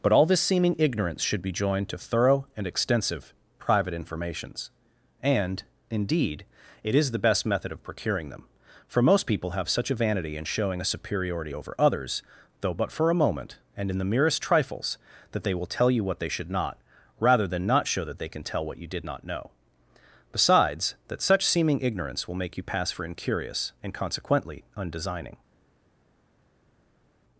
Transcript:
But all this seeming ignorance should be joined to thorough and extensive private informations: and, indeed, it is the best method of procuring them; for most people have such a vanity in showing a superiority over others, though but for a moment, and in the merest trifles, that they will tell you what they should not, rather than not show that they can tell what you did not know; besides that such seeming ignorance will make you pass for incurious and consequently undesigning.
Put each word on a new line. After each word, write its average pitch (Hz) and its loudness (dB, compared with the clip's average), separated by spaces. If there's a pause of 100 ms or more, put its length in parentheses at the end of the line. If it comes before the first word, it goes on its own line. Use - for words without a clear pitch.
But 98 4
all 131 8
this 175 2
seeming 180 4
ignorance 104 0
should 98 -2
be 95 -2
joined 98 0
to - -6
thorough 131 2 (100)
and 107 -4
extensive 92 -2 (240)
private 95 2
informations: 85 -8 (500)
and, 101 0 (300)
indeed, 107 -2 (400)
it 107 0
is 139 4
the 110 -2
best 110 4
method 98 0
of 80 -12
procuring 92 -4
them; - -14 (400)
for 120 2
most 185 4
people 92 0
have 90 -2
such - -2
a 127 2
vanity 98 0
in 80 -6
showing 95 -2
a 87 -4
superiority 87 -4
over 71 -8
others, 85 0 (400)
though 90 0
but 101 -2
for 160 2
a 170 2
moment, 76 0 (180)
and 101 -4
in 95 0
the 95 0
merest 151 2
trifles, - 0 (320)
that 101 -6
they 95 2
will 87 -2
tell 123 2
you 117 2
what 92 -2
they 82 -2
should 85 -6
not, 87 -2 (420)
rather 113 6
than 87 -2
not 123 2
show 87 -2
that 73 -10
they 80 -6
can 78 -10
tell 82 -4
what 78 -6
you 82 -10
did 80 -6
not 71 -8
know; 85 -8 (800)
besides 92 2 (100)
that - -8
such - 4
seeming 156 4
ignorance 90 -2
will 92 -4
make 90 -6
you 92 -6
pass 90 -2
for 87 -6
incurious 85 -4 (120)
and 98 -6
consequently 87 -2 (120)
undesigning. 85 -6 (2000)